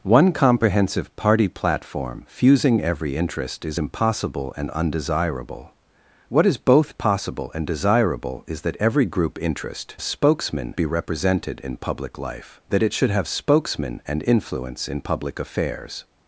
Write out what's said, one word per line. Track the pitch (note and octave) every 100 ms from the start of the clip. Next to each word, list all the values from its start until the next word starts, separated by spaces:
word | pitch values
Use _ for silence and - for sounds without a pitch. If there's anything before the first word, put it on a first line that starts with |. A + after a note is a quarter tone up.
One | F#2 A#2+ F#3
comprehensive | E3 C3 A#2+ A2 G2+ G2 G2 D2
party | - G#2 A2 G2
platform | - F2 D#2 - D2 B1+ A1+ -
fusing | - B2+ C#3 C#3 A2+
every | D#2+ D#2 D#2
interest | C#2 F2 - C2 -
is | D#2+ D#2
impossible | D2+ - A2+ G#2+ D#2 C#2 C2+ -
and | D2
undesirable. | D2+ E2+ D#2 D2+ D#2 F2 C2+ A#1+ A#1 - _ _ _ _ _ _
What | B2+ G3
is | C3+
both | - C#3 D3 -
possible | A2 G2 - - C2+
and | D#2+ D#2
desirable | D#2 G2 A#2 G2+ B1+ B1+ B1+ -
is | D#2+
that | F2 -
every | A2 C3 G#2
group | F#2+ D#2+ -
interest | E2 D2+ - - - -
spokesmen | - - C#3+ D#3 - C#2+ A#1+ -
be | D#2
represented | E2 - E2 F#2 F#2 - -
in | C2+ B1+
public | - C2+ C2+ -
life | C2 A#1+ - - _
that | G2
it | G#2+
should | - A#2+
have | G2+ F2
spokesmen | - - D3+ D3+ - C#2 G#1+ -
and | D2+
influence | - A#2 - C2+ B1+ B1 -
in | C#2+
public | - D#2 C#2+ -
affairs. | C#2+ - D2+ A#1+ A1+ - - _